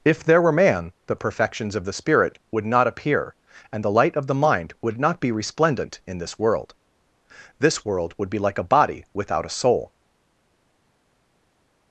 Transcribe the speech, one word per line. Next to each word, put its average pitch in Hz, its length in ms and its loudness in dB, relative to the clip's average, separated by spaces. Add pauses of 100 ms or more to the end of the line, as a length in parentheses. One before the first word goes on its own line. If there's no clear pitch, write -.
If 156 200 2
there 165 180 6
were 170 100 4
man, 135 420 2 (120)
the 107 100 -4
perfections 107 600 -4
of 95 100 -4
the 95 80 -6
spirit 123 460 0 (120)
would 107 140 -4
not 120 220 2
appear, 113 480 -4 (360)
and 107 120 -6
the 104 100 -2
light 120 260 2
of 139 120 -4
the 135 100 -2
mind 123 460 0
would 113 160 -4
not 160 220 -2
be 123 100 0
resplendent 107 760 -2
in 92 140 -10
this 85 200 -12
world. 104 360 -2 (840)
This - 260 0
world 90 360 -4
would 98 100 -4
be 107 100 -4
like 101 200 -2
a 90 100 -8
body 131 460 2
without 82 320 -4
a - 100 -12
soul. - 380 0 (2000)